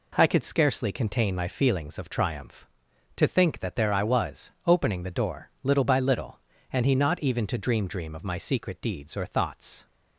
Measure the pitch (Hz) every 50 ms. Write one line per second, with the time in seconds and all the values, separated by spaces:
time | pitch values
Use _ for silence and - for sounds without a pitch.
0 | _ _ - - 165 156 - 151 - - - - 151 143 - - - 104 - -
1 | 117 104 - 120 113 101 92 90 87 87 - - 143 127 101 85 76 76 - -
2 | - - - - 101 85 78 71 69 - - - - _ _ _ _ _ _ _
3 | _ _ - - 160 - - 180 180 165 - - - 92 - - 110 107 101 98
4 | 104 110 123 120 92 76 67 - - - _ _ _ 165 175 170 - 123 95 90
5 | 87 92 87 - 110 92 73 71 - _ _ _ - 131 143 139 127 113 131 135
6 | 131 131 127 - 76 60 - _ _ _ _ _ _ _ - 131 120 135 135 131
7 | 143 147 170 - 156 135 117 117 107 - 131 107 - 127 117 110 101 87 - 92
8 | 82 78 78 80 92 98 87 87 - - 139 120 - - 92 _ - 117 95 73
9 | 71 - - 104 92 - - 131 90 76 - _ - - - - - _ _ _
10 | _ _ _